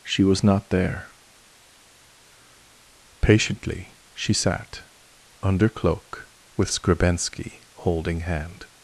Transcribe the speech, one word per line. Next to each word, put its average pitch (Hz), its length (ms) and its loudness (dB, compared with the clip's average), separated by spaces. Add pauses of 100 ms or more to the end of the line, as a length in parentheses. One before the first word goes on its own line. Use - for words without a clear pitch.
She - 200 0
was 95 200 4
not 101 260 2
there. 90 420 -2 (2000)
Patiently - 760 2 (160)
she - 200 -4
sat, - 500 -4 (600)
under 95 260 2
cloak, - 580 -4 (280)
with 98 140 0
Skrebensky - 920 -2 (120)
holding 82 480 -2
hand. 82 440 -8 (180)